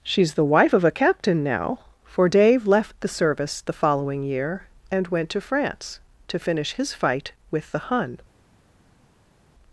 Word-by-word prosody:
She's 180 -6 +2
the 155 0 +2
wife 160 - +5
of 200 -7 +5
a 160 - +5
captain 225 - +2
now, 120 -11 -3 0.2
for 180 -1 +2
Dave 210 +6 +5
left 205 +3 +2
the 205 - -3
Service 145 -5 -2
the 165 - -5
following 140 -3 -1
year 140 +7 -4 0.3
and 190 -1 -1
went 170 -2 -2
to 205 - -3
France 275 +8 -4 0.3
to 180 - -4
finish 160 -4 -3
his 265 +2 -4
fight 130 +3 -2 0.2
with 155 -1 -5
the 150 - -3
Hun. 250 +9 -3
170 Hz, 160 wpm, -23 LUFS, 145-205 Hz, 0.3 s, wife